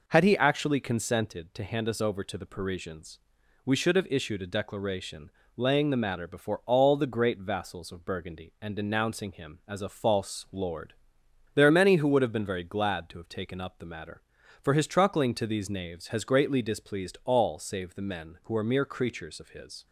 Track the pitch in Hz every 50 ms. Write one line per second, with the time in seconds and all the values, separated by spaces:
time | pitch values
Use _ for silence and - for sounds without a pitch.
0 | _ _ - 165 175 208 196 - 135 147 143 - - 151 143 135 - - 120 110
1 | - - 120 113 110 - - 90 82 - _ - 104 90 113 113 110 113 104 -
2 | 110 107 95 101 95 - - 90 92 - - - 95 95 95 87 - 85 82 80
3 | 80 - - _ _ _ _ _ _ _ _ _ _ 123 135 - - 175 175 190
4 | 175 - 139 131 - - 110 92 95 90 90 107 107 - 110 101 98 98 95 92
5 | - - - 80 76 95 _ _ _ _ _ - 120 131 139 143 151 147 135 123
6 | 110 101 90 87 85 85 - - - - 104 - _ - 123 127 135 143 147 147
7 | 151 127 110 117 117 120 113 98 95 104 101 92 - - - 90 82 - 95 85
8 | - - 95 87 78 87 82 78 80 - _ _ 107 107 101 104 104 104 107 110
9 | 110 113 110 - 110 98 - - 80 78 78 - _ - 101 98 98 98 - -
10 | - 117 104 98 95 - - - - _ - 98 92 90 82 76 - - _ _
11 | _ _ _ _ _ _ _ _ _ _ _ 143 143 147 156 180 196 196 190 160
12 | 147 147 139 135 131 120 110 113 104 95 95 90 87 85 - 104 104 101 95 87
13 | 85 - - 87 85 _ - - 95 - 92 90 92 92 _ _ 87 85 82 80
14 | 78 82 - - _ _ _ _ _ - - _ _ 139 139 156 147 - - 180
15 | 190 196 - 160 143 123 - - 123 107 110 107 98 90 101 92 90 85 87 87
16 | - - - 110 - - 131 131 151 - 139 131 110 110 104 - _ - 107 98
17 | 92 90 - - _ - 127 123 107 87 78 98 - - - 95 92 87 _ -
18 | 98 98 92 82 80 80 82 - _ - 113 110 107 113 127 139 139 _ - -
19 | 127 117 - - 87 78 - - 80 - - 73 65 64 - - - _